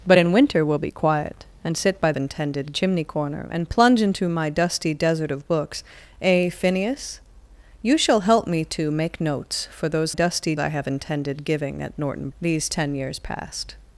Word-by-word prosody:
But 185 -1 +9
in 170 0 +6
winter 215 - +5
we'll 150 -1 +1
be 160 - -4
quiet, 155 -2 -1 0.2
and 165 0 -2
sit 195 +3 +1
by 160 -1 +3
intended 140 +1 -4
chimney 175 +1 0
corner, 150 0 -5
and 165 0 -4
plunge 240 0 +6
into 195 -3 +1
my 160 -2 -1
dusty 170 +1 0
desert 160 -1 0
of 140 +1 -6
books 160 -4 -2 0.4
eh, 180 0 +4
Phineas? 190 +9 -2 0.6
You 260 +7 +4
shall 225 -8 +5
help 225 +2 +4
me 165 -2 -1
to 155 -1 -3
make 160 +3 -3
notes 150 -4 -3
for 165 - -4
those 160 0 -1
dusty 170 0 0
I 145 - -1
have 140 -3 -4
intended 140 +1 -4
giving 145 - -3
at 70 - -10
Norton 140 -2 -5
These 165 -3 0
ten 150 -4 -2
years 135 -1 -5
past. - - -8
160 Hz, 180 wpm, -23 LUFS, 150-180 Hz, 0.6 s, But